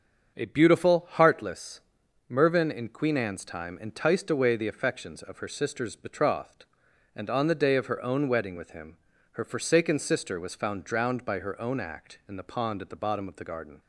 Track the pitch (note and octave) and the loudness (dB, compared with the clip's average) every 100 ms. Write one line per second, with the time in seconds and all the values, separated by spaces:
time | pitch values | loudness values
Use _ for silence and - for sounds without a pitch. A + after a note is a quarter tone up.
0 | _ _ _ - A2+ C#3 E3 E3 F3+ F3 | _ _ _ -10 -4 6 8 8 6 4
1 | - - D#3+ - G2 E2+ - - _ _ | 0 6 6 6 -6 -8 -12 -18 _ _
2 | _ _ _ B2 E3 F3 D#3+ A2+ A#2 - | _ _ _ 4 4 4 0 -4 -8 -4
3 | D3+ D3 A2 F#2+ - F2+ E2+ F2+ G#2+ - | 0 0 -2 -6 -10 -10 -8 -10 -12 -2
4 | D#3 F#3 - D3 B2 A#2 G#2+ - C3 - | 2 2 2 2 4 2 -2 -2 -4 -4
5 | - D#2 - F#2 G2+ - C#3+ - A2+ - | -14 -14 -16 -12 -12 -6 -6 -4 -8 -8
6 | - - D3 E2 - _ - _ _ _ | -16 0 0 0 -6 _ -20 _ _ _
7 | _ - G2+ B2+ D#3 D#3 C#3+ C3+ A#2 A2 | _ -10 -2 0 2 2 4 2 0 -4
8 | B2 C3 C#3+ A#2+ G2 F2 E2 E2+ D#2 E2 | -2 0 2 0 0 -8 -12 -14 -16 -20
9 | _ _ _ - A2+ A#2+ - E3 E3+ D3 | _ _ _ -8 -6 -6 4 4 4 -2
10 | - D#3+ - F#2 F2+ - A2 G2+ D#2 A2+ | 0 -2 -2 -6 -6 -4 -4 -4 -4 -2
11 | A#2+ B2 - F#2+ F#2+ - A#2 C3 F2 D#2 | 0 -2 -4 -4 -6 -6 -6 -4 -6 -10
12 | _ - - G2 - - A2+ G2+ F#2 E2+ | _ -20 -14 -12 -8 -4 -4 -4 -10 -6
13 | G#2 G#2 F#2+ - F2 E2 D2+ C#2 | -4 -2 -6 -10 -10 -10 -10 -18